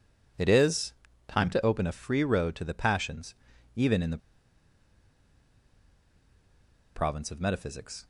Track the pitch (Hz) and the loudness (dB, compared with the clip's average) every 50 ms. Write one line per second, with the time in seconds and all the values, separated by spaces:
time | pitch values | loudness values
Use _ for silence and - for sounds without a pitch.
0 | _ _ _ _ _ _ _ - 90 87 104 127 143 156 165 - - - _ _ | _ _ _ _ _ _ _ 0 4 6 6 6 6 4 2 -4 -8 -10 _ _
1 | _ _ _ _ _ - - 107 - - - 123 - 113 110 - 95 85 - - | _ _ _ _ _ -4 0 0 0 2 0 2 2 2 2 2 -2 -4 -4 -8
2 | - - 127 135 151 139 117 92 85 82 82 - 85 78 82 - - 113 104 90 | -6 -2 0 0 2 2 2 2 2 0 -4 -6 -8 -8 -6 -2 0 0 0 0
3 | - - 78 78 82 - - _ _ - - - _ - _ 110 131 135 110 92 | -2 -6 -10 -12 -14 -16 -18 _ _ -20 -20 -20 _ -14 _ -2 0 2 2 2
4 | 85 82 82 76 _ _ _ _ _ _ _ _ _ _ _ _ _ _ _ _ | 0 -2 -4 -6 _ _ _ _ _ _ _ _ _ _ _ _ _ _ _ _
5 | _ _ _ _ _ _ _ _ _ _ _ _ _ _ _ _ _ _ _ _ | _ _ _ _ _ _ _ _ _ _ _ _ _ _ _ _ _ _ _ _
6 | _ _ _ _ _ _ _ _ _ _ _ _ _ _ _ _ _ _ _ - | _ _ _ _ _ _ _ _ _ _ _ _ _ _ _ _ _ _ _ -2
7 | 80 76 73 76 73 - 76 71 87 101 90 - - 71 65 67 58 - - - | -2 -2 -2 -4 -10 -10 -8 -4 -2 -2 -2 -2 -6 -12 -12 -12 -14 -14 -18 -16
8 | - | -16